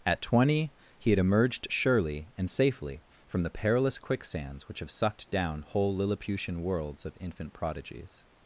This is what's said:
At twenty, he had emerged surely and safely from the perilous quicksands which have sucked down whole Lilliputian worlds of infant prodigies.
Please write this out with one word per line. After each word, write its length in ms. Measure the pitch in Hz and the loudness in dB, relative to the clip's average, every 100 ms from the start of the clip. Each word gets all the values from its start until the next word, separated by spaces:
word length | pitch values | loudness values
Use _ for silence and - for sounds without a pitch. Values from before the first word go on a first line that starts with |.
At 160 | 95 85 | 2 0
twenty, 500 | - 120 135 151 156 - - - | 4 4 6 2 -2 -8 -20 -2
he 120 | 117 | 4
had 100 | 98 | 6
emerged 480 | 92 104 123 - - | 6 6 4 0 -4
surely 600 | - 131 120 78 76 78 - | 0 2 2 2 -4 -8 -6
and 120 | 92 | -4
safely 560 | - 135 - 71 67 _ - - | 2 2 2 -8 -10 _ -20 -4
from 160 | 92 | -2
the 80 | 85 | -2
perilous 460 | - 107 120 135 - | 0 0 2 2 -2
quicksands 720 | - 131 - 82 69 69 - | -4 -4 -2 -6 -8 -12 -12
which 120 | - | -10
have 100 | 82 | -6
sucked 400 | - 107 - - | 0 -2 -2 -4
down 320 | 95 85 76 | -2 0 -4
whole 340 | 73 104 101 95 | -4 0 2 2
Lilliputian 640 | 101 104 - 98 - 85 | 0 -2 -2 -4 -4 -4
worlds 420 | 87 90 73 69 | -2 -2 -4 -8
of 120 | 80 - | -12 -8
infant 340 | 90 - 76 | -12 -10 -12
prodigies. 720 | - 80 73 - - - - _ _ | -6 -6 -6 -10 -14 -14 -18 _ _